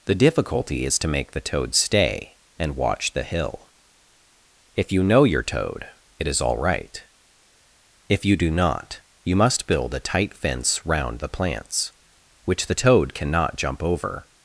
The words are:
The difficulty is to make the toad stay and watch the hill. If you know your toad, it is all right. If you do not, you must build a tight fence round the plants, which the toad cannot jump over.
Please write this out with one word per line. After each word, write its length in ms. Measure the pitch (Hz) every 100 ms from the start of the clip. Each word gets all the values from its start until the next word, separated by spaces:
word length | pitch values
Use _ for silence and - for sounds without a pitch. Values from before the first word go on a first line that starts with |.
The 100 | -
difficulty 680 | 95 139 - - 67 - 65
is 140 | 65 -
to 80 | 80
make 240 | 71 67
the 100 | 76
toad 340 | - 73 62
stay 640 | - - 104 73 50 - _ _ -
and 180 | 78 67
watch 360 | 62 - -
the 100 | -
hill. 460 | - 85 65 - - _ _ _ _ _ _ _ _ _ _
If 180 | - 95
you 120 | 95
know 200 | 95 117
your 180 | 139 71
toad, 440 | - 60 50 50 - - _ _
it 80 | 76
is 120 | 67
all 180 | 64 58
right. 440 | 82 76 - - - _ _ _ _ _ _ _ _ _ _
If 160 | 101
you 120 | 98 95
do 140 | 82
not, 500 | 82 87 50 - - _ _
you 120 | - 92
must 300 | 117 - -
build 280 | 80 62
a 60 | 64
tight 340 | - 90 101
fence 520 | - 78 62 - - 82
round 340 | 78 62 57
the 80 | -
plants, 640 | - 92 58 - - - _ _ _ _ _
which 240 | - 92 -
the 60 |
toad 420 | 92 123 120 69
cannot 420 | - 73 82 78 -
jump 260 | 71 69
over. 460 | 85 87 98 - - _